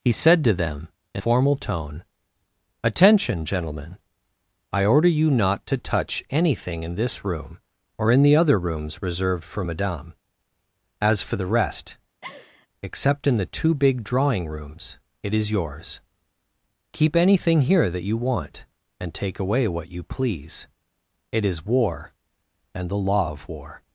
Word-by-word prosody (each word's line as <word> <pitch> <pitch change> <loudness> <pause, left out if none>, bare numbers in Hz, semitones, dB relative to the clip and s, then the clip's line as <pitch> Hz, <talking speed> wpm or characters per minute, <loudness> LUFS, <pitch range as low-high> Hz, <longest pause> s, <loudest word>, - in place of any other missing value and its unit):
He 125 - +3
said 160 +7 +6
to 115 - +4
them, 80 -4 -4 0.3
in 100 - -6
formal 125 +7 +2
tone: 80 - -6 0.8
"'Attention, 125 - +5
gentlemen.... 80 -1 -5 0.7
I 100 0 +1
order 150 +10 +5
you 155 -1 +2
not 100 -8 +1
to - - 0
touch - - -2
anything 130 - -1
in 85 +1 -6
this 115 +5 0
room 85 -6 -6 0.4
or 110 +1 +2
in 135 +3 +6
the 145 +1 +7
other 150 - +4
rooms 80 -3 -5
reserved 90 -1 -1
for 100 +3 -6
madame. 90 -3 -5 0.9
As 105 -2 +3
for - - -4
the 95 0 -4
rest, 115 -1 -1 0.9
except 140 +1 +1
in 130 -4 +3
the 100 - -1
two 160 - +1
big 135 -5 +1
drawing 125 - 0
rooms, 75 -1 -9 0.2
it 100 - -4
is 110 0 0
yours. 80 -6 -4 0.9
Keep 155 +1 +1
anything 170 -2 +4
here 160 - +3
that 90 0 -5
you 105 +3 -1
want 125 +1 -4 0.3
and 85 -2 -7
take 95 -2 -5
away 110 +5 0
what 85 -2 -6
you 90 -1 -9
please. 90 - -4 0.6
It 110 -2 -1
is 85 -5 -2
war 115 -5 -1 0.6
and 90 -1 -5
the 100 - -3
law 100 -4 0
of 75 -1 -12
war.' - - -12
100 Hz, 155 wpm, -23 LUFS, 85-130 Hz, 0.9 s, the